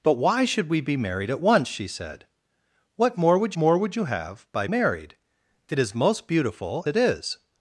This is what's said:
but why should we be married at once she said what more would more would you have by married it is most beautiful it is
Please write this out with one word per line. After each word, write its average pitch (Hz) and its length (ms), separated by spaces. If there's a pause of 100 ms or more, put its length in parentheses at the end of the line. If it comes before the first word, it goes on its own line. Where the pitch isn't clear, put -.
but 156 100
why 185 320
should 208 240
we 160 120
be 143 160
married 98 320
at 135 120
once 190 260
she 104 200
said 80 380 (720)
what 247 220
more 170 200
would 202 180
more 165 220
would 185 180
you 220 100
have 92 480
by 101 160
married 143 480 (520)
it 147 100
is 110 160
most 160 320
beautiful 131 600
it 147 100
is - 420 (220)